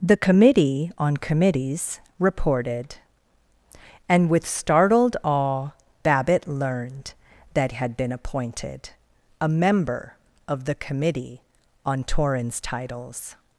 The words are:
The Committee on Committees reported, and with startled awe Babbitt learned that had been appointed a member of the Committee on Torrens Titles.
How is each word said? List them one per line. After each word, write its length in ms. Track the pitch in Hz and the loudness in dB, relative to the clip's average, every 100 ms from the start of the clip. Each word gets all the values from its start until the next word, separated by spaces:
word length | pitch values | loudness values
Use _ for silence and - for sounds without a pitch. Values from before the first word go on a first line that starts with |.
The 140 | 180 208 | 4 2
Committee 720 | - 185 240 240 143 135 165 - | 6 8 8 6 2 0 -6 -2
on 200 | 147 143 | -2 0
Committees 800 | - 156 190 139 135 151 - - _ _ | -2 2 2 2 -4 -6 -8 -12 _ _
reported, 800 | 185 - 160 131 123 120 123 - _ _ _ _ _ _ _ - - - - | -2 0 0 0 -2 -8 -8 -18 _ _ _ _ _ _ _ -20 -20 -20 0
and 220 | 180 170 | 2 4
with 160 | 165 - | 2 0
startled 680 | - - 156 196 226 247 - | -8 2 4 6 4 4 0
awe 500 | 156 143 139 135 143 _ _ _ | -2 0 0 -2 -6 _ _ _
Babbitt 460 | 156 139 131 175 - | 0 2 2 0 0
learned 680 | 139 135 127 123 135 - - _ - - | -4 -4 -4 -8 -12 -18 -20 _ -20 -6
that 180 | 151 131 | -2 -2
had 260 | 117 127 | -4 -6
been 160 | 117 127 | -4 -6
appointed 800 | 123 - 139 120 - 139 135 - _ _ _ _ _ | -4 -6 -6 -6 -8 -12 -12 -18 _ _ _ _ _
a 100 | 156 | -2
member 680 | 160 180 202 139 123 - _ _ _ - | 2 2 2 0 -6 -10 _ _ _ -8
of 160 | 139 | -6
the 100 | 131 | -4
Committee 680 | 143 - 139 160 139 123 123 _ _ _ _ | -6 -6 -2 -2 -4 -10 -18 _ _ _ _
on 200 | - 135 | -6 -4
Torrens 540 | 127 - 143 131 117 - | 0 0 2 -2 -4 -8
Titles. 760 | - 120 127 120 123 120 - - _ | -8 -10 -10 -12 -12 -14 -16 -20 _